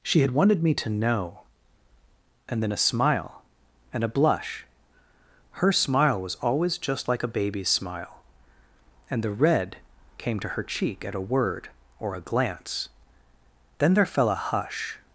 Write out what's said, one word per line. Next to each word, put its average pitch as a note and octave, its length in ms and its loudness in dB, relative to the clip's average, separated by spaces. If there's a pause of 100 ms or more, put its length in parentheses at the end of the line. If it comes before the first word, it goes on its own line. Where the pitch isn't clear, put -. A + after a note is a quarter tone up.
"She - 180 4
had C3 100 2
wanted E3 340 4
me D#3+ 120 4
to - 140 -4
know," G#2+ 520 0 (1040)
and A2+ 160 0
then G#2 80 0
a G2+ 60 -2
smile A#2+ 680 0 (480)
and A2 120 0
a A#2 40 0
blush; C3+ 580 0 (840)
Her F#3+ 200 2
smile C3+ 500 2
was F#2 140 -6
always D3+ 420 0
just - 300 -4
like B2 160 0
a B2 40 -2
baby's G2+ 420 -2
smile, F2 540 -4 (880)
and A#2 140 -2
the G#2+ 80 -2
red G#2+ 460 2 (400)
Came A2+ 220 -4
to - 100 -4
her G#2 140 -4
cheek A#2 400 -4
at G2+ 100 -8
a G2 60 -4
word G#2 500 -2 (300)
or G2+ 160 -4
a F2+ 60 -10
glance - 680 -4 (920)
then E3 160 4
there G3+ 120 4
fell A#2+ 240 2
a F#2+ 60 0
hush. - 600 -4 (160)